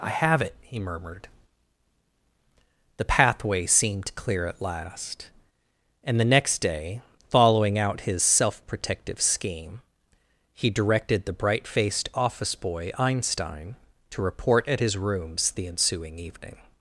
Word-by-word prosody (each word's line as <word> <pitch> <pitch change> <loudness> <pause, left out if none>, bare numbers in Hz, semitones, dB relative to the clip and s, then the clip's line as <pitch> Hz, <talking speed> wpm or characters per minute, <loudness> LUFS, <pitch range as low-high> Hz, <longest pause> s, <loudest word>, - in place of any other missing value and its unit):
"I - - -5
have 160 -1 +2
it!" - - -4
he 120 - -11
murmured. 85 -1 -11 1.7
The - - -4
pathway 95 -5 +3
seemed 100 -2 +4
clear 90 -3 -4
at - - -10
last. - - -8 0.7
And 115 -2 -1
the 115 - +3
next 135 +4 +5
day, 85 +9 -4 0.3
following 110 -4 +5
out 100 -1 -1
his 90 -4 -2
self - - +5
protective - - -7
scheme, 85 +8 0 0.7
he 120 - 0
directed 110 0 0
the 100 - -6
bright 105 +4 -1
faced 105 -2 -1
office - - -2
boy 85 0 -7
Einstein 120 - -2 0.3
to - - -8
report 120 +8 +1
at 135 -3 0
his 110 -4 0
rooms 95 -5 -1
the 95 - -8
ensuing 85 -1 -1
evening. 85 -1 -15
100 Hz, 130 wpm, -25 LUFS, 85-115 Hz, 1.7 s, next